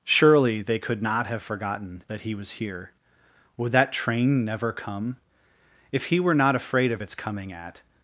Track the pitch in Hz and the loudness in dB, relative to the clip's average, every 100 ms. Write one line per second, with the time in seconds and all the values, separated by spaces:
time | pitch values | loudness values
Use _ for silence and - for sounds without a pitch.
0 | - - 156 151 127 107 101 113 - 107 | 0 6 8 8 6 0 -2 -4 -2 -2
1 | 110 113 110 113 - 104 101 104 95 90 | 0 -2 -2 -6 -6 -6 -4 -4 -8 -12
2 | - 107 110 104 98 - 107 90 90 _ | -10 -8 -6 -6 -8 -6 -6 -6 -14 _
3 | _ _ _ _ _ - 120 127 139 - | _ _ _ _ _ -6 2 4 2 -2
4 | - 117 127 139 110 107 113 - - 101 | -2 2 2 2 0 -2 -4 -4 -8 -6
5 | 113 131 _ _ _ _ _ _ _ 135 | -6 -8 _ _ _ _ _ _ _ -6
6 | - 175 180 151 139 131 - 127 127 110 | 0 2 4 4 4 2 0 2 2 0
7 | 101 - 110 101 95 85 87 - _ _ | -6 -8 -6 -6 -8 -10 -14 -16 _ _